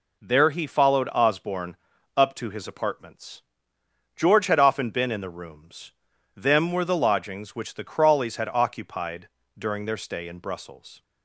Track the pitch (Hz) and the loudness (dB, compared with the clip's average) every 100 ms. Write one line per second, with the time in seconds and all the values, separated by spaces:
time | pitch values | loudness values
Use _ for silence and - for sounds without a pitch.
0 | _ _ 98 127 151 151 151 - 139 139 | _ _ 0 4 4 2 -4 2 4 4
1 | 123 123 117 95 107 95 87 - _ _ | 0 2 2 2 -6 -6 -8 -12 _ _
2 | _ - 135 - 117 104 98 - 107 - | _ 2 2 0 -8 -8 -12 -6 -6 -6
3 | 82 _ - - _ _ _ _ _ _ | -16 _ -20 -20 _ _ _ _ _ _
4 | _ - 165 208 196 156 139 139 120 123 | _ 0 4 4 4 4 4 4 -4 -2
5 | 127 107 95 85 85 76 82 - - _ | -2 -4 -6 -10 -14 -16 -20 -20 -20 _
6 | _ _ _ - 139 147 170 180 175 180 | _ _ _ -4 2 2 2 -2 -2 0
7 | 120 101 92 98 104 117 107 - - - | 2 0 -4 -12 -10 -10 -10 -12 -10 2
8 | 156 147 120 113 110 120 120 - 101 92 | 4 4 0 -4 -4 0 -2 -4 -10 -8
9 | 85 85 - _ _ - 110 104 104 107 | -8 -10 -16 _ _ -8 -6 -4 -6 -8
10 | - 90 85 87 98 87 - 69 - - | -8 -10 -10 -12 -10 -10 -12 -20 -20 -20
11 | _ _ | _ _